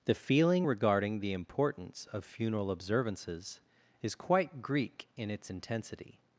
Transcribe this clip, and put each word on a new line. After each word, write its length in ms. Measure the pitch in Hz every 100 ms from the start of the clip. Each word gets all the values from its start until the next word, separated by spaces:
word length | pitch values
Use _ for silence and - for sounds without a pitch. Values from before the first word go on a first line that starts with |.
The 100 | -
feeling 520 | 107 - 135 165 180
regarding 540 | 170 107 110 101 104 107
the 140 | 101
importance 720 | 95 87 - 143 - 90 - -
of 120 | 104
funeral 460 | - - 113 107 98
observances 880 | 90 90 113 117 95 - 85 98 - _ _ _ _
is 120 | 110
quite 460 | - - 185 170 139
Greek 460 | 117 143 117 - - -
in 140 | 104
its 200 | 104 -
intensity. 720 | 92 - 113 - - - - _